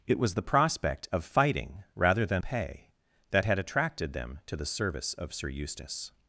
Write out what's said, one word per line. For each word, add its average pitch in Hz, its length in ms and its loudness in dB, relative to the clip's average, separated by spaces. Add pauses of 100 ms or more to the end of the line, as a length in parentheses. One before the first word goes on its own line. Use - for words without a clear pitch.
It - 120 4
was 110 140 2
the 101 80 0
prospect 139 720 2
of 87 120 0
fighting 98 600 0 (120)
rather 95 300 4
than 90 180 0
pay - 500 -6 (400)
that 98 140 4
had 101 140 4
attracted 95 540 -2
them 67 340 -8
to - 100 -6
the 76 100 -4
service 85 480 -4
of - 200 -8
Sir - 140 -6
Eustace. 69 640 -8 (160)